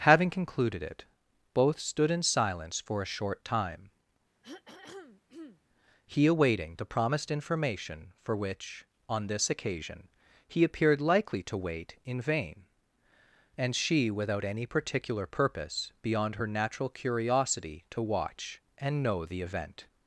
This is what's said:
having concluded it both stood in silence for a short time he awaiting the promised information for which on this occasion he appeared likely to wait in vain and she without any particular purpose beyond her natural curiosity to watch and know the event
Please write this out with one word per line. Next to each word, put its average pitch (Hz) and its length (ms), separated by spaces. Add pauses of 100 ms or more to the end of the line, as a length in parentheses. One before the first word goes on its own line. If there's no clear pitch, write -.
having 165 260
concluded 120 500
it 78 240 (480)
both 135 260
stood - 300
in 170 140
silence 90 580
for 104 220
a - 100
short - 320
time 95 460 (2250)
he 143 180
awaiting 117 520
the 107 100
promised 123 440
information 127 920
for 117 120
which - 520 (220)
on 107 180
this 104 220
occasion 85 580 (400)
he 165 160
appeared 151 380
likely 160 420
to - 140
wait 82 480
in 123 160
vain 117 460 (920)
and 127 180
she 139 340
without 101 360
any 107 200
particular 120 600
purpose - 640 (100)
beyond 107 360
her 110 100
natural 107 420
curiosity 117 1000
to 120 100
watch 104 600 (180)
and 143 240
know 95 220
the 90 160
event 87 460 (200)